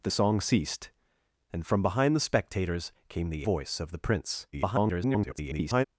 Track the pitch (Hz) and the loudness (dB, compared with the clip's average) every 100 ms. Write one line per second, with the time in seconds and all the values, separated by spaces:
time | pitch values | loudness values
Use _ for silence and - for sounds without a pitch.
0 | 101 - 104 107 - 110 76 - - _ | -2 2 4 2 2 2 0 -8 -12 _
1 | _ _ _ _ _ 87 82 104 95 104 | _ _ _ _ _ -8 0 2 2 4
2 | 139 156 - 117 - 104 90 87 - _ | 4 2 2 0 0 -2 -2 -2 -6 _
3 | _ - 85 78 87 85 67 - 80 82 | _ -4 -4 -2 0 0 -2 -6 -6 -6
4 | - 101 - - - 71 92 - 107 87 | -2 -2 -2 -10 -8 -4 0 2 2 0
5 | 127 127 98 - 73 135 - 123 131 | 0 0 0 -4 -6 -2 0 2 2